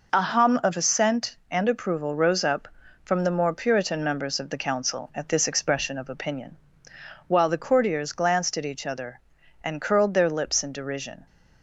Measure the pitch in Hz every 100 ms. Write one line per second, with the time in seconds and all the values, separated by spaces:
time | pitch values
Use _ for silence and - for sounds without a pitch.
0 | _ 190 185 226 240 247 190 175 165 -
1 | 214 233 - - _ 175 220 240 196 160
2 | 147 147 160 180 156 139 - - - _
3 | - 180 175 175 170 165 240 220 185 156
4 | 151 143 139 - 139 143 147 131 127 123
5 | 123 - 156 160 151 - - 139 - 139
6 | 131 131 156 139 - - _ _ - -
7 | - - _ 180 165 165 - 254 220 156
8 | 147 - 175 180 180 170 143 135 147 131
9 | 123 123 _ _ - _ - 202 - 208
10 | 208 190 170 156 147 - 143 135 135 139
11 | 135 - - _ _ _